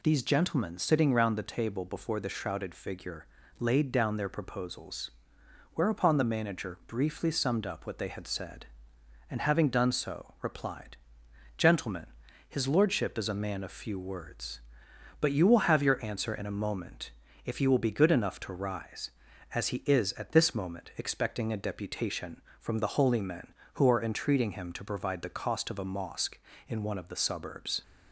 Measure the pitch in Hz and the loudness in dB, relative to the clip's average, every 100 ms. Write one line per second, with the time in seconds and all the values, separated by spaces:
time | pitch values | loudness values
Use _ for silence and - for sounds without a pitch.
0 | 156 151 - 143 180 143 87 87 - 156 | 4 2 2 2 4 0 -2 -6 2 4
1 | 151 123 113 107 104 - 113 101 90 95 | 6 6 4 2 -4 -2 -2 -2 -6 -6
2 | - 107 98 - 107 98 95 - 104 95 | -4 -4 -4 -6 -4 -4 -6 -8 -8 -8
3 | 90 82 - - - - 117 135 139 123 | -8 -10 -16 -20 -20 -4 2 2 2 2
4 | 110 107 98 - 92 101 90 - 85 - | 2 0 -4 -6 -8 -8 -8 -10 -12 -12
5 | - - _ - - - - - 196 214 | -12 -16 _ -20 -20 -20 -10 -2 0 4
6 | 175 147 120 110 107 95 95 87 - 113 | 4 6 4 0 -2 -6 -8 -10 -8 -2
7 | 151 - 165 156 135 117 98 82 - - | -2 0 -2 0 0 0 -2 -6 -10 -6
8 | 98 - - - 87 - - - - - | -6 -6 -8 -8 -8 -12 -18 -20 -20 -20
9 | - - - 127 147 151 151 120 123 - | -20 -20 -8 -4 0 2 4 4 2 0
10 | - 82 - - 110 - 104 85 - - | -6 -8 -12 -8 -8 -6 -8 -8 -14 -20
11 | - - - - - - 165 170 117 87 | -20 -20 -20 -20 -20 2 4 4 0 -6
12 | 78 - - - _ 143 127 160 202 - | -8 -20 -20 -20 _ -4 0 2 2 2
13 | 110 - 104 101 104 98 95 - 113 95 | -2 -2 -4 -2 -2 -4 -6 -8 -6 -6
14 | 92 92 80 - - - - - - - | -6 -8 -8 -12 -14 -14 -18 -20 -20 -20
15 | - - 147 143 185 233 - 151 139 135 | -20 -2 0 6 6 6 6 4 6 2
16 | 110 101 - 107 104 101 107 98 85 - | -2 -4 -4 -4 -4 -2 0 -2 -6 -12
17 | - - - - - - 135 127 110 101 | -16 -16 -20 -12 -8 0 4 4 2 4
18 | 147 147 101 - - 90 98 92 - - | 4 6 2 -4 -10 -6 -6 -6 -10 -14
19 | - _ - - - 120 - 127 - 139 | -16 _ -20 -20 -4 -4 -2 -2 4 4
20 | 98 - 107 160 160 110 90 85 - - | 4 -4 6 6 6 0 -4 -8 -10 -8
21 | - - 117 - 110 107 98 - 98 - | -8 -2 -2 0 -2 -2 -4 -4 -8 -4
22 | 110 - 90 85 - - - 113 104 - | -4 -4 -8 -12 -18 -10 -2 0 0 4
23 | 131 120 95 87 - _ - - 131 117 | 4 2 -2 -6 -12 _ -20 2 4 4
24 | 113 110 - 143 113 98 87 - 101 101 | 2 -2 0 2 0 -4 -8 -10 -8 -4
25 | 98 90 90 - - 113 - 98 98 98 | -4 -4 -6 -6 -4 -4 -4 -6 -4 -4
26 | 90 - - - - - - 113 104 98 | -6 -6 -8 -8 -20 -20 -8 -4 -2 -4
27 | 87 - - 85 82 - - - - - | -6 -6 -4 -4 -8 -10 -8 -8 -8 -20
28 | - | -20